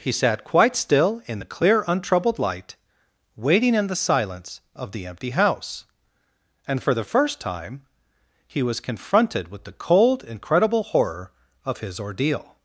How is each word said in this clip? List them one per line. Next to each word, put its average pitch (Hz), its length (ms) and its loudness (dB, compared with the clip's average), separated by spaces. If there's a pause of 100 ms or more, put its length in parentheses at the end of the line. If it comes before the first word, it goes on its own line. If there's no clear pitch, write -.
He 131 100 -4
sat 117 320 0
quite 220 320 4
still 180 520 2
in 107 140 -6
the 98 160 -10
clear 202 340 2
untroubled 185 500 0
light, 95 380 -4 (600)
waiting 190 380 2
in 208 140 0
the 185 160 -6
silence 98 580 -2 (140)
of 120 160 -8
the 98 160 -6
empty 90 240 -8
house. 151 560 -2 (800)
And 135 160 -4
for 139 100 2
the 113 160 -2
first 285 320 0
time 92 460 -10 (600)
he - 160 -4
was 120 280 -2
confronted 120 580 0
with 95 160 -14
the - 160 -16
cold 240 420 4
incredible 190 600 0
horror 92 480 -2 (320)
of 131 160 -4
his 95 180 -8
ordeal. 110 540 -4 (140)